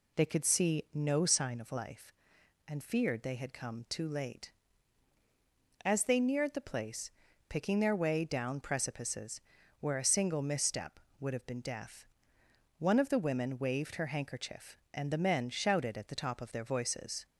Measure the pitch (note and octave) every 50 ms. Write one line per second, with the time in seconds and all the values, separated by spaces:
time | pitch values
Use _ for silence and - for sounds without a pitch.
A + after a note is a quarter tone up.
0 | _ _ _ - D#3 - - D#3+ - - - - F#3 E3+ D#3 D3+ - _ - D3
1 | D3 D3 C#3+ D3+ F3+ E3+ - - C#3 B2+ B2 A#2 A2+ - C3 B2 A2 - G#2+ -
2 | - - _ _ _ _ _ _ _ _ _ _ _ - D3+ D3 - - - A#3+
3 | B3 F3 A#2+ A2 - C3 C3 A#2+ C3 B2 - - B2+ A#2+ A2+ A#2 A#2 _ - -
4 | E3 D#3 D3 D3 C#3 A#2+ - - - - _ _ _ _ _ _ _ _ _ _
5 | _ _ _ _ _ _ _ _ _ _ _ _ _ _ _ _ - F#3+ G#3 G#3+
6 | - - B3 B3+ B3 B3+ C4+ C#4+ D4 C#4+ - C4+ - - - A#2+ A2 A2 A#2 -
7 | - - _ _ _ _ _ _ _ _ - D#3 - - G3 G#3 G#3+ G#3+ G#3+ F#3
8 | E3+ D#3 D#3 D#3+ E3 D#3 D3+ B2+ A#2+ B2 C3+ C#3+ - - C#3+ C3 - B2 - -
9 | A#2+ - - A2+ G#2+ A2+ - - _ _ - - - _ _ _ - D3 C#3 C3
10 | C3 - - G3+ G3 F#3 D#3+ D3 C#3 C#3+ D3 C#3 - - - - E2 D2+ _ -
11 | - _ _ _ C3+ C#3 B2+ B2 - - B2 B2 A#2+ C#3 B2 A2 A2+ - - -
12 | - _ _ _ _ _ _ _ _ _ _ _ _ _ _ _ D#3 F3+ G#3 B3+
13 | C#4 C4+ C#4 B3+ D#3+ D3 C3 B2+ B2 C3 C3+ B2 C3+ C3 C3 C#3 D3+ - - -
14 | E3 C3+ D3 D3 C#3 - - A#2+ - - - - - - - _ _ _ - D3
15 | C#3+ C#3+ D3 D#3 F3 F#3+ F3 C3+ A#2+ B2 - - - G3+ G3+ F3 B2+ A#2 G#2 G#2+
16 | G#2+ - C3+ - - C3 B2 - B2 - - A#2 A2+ - C3+ B2 A#2+ - - -
17 | - - - - - _ _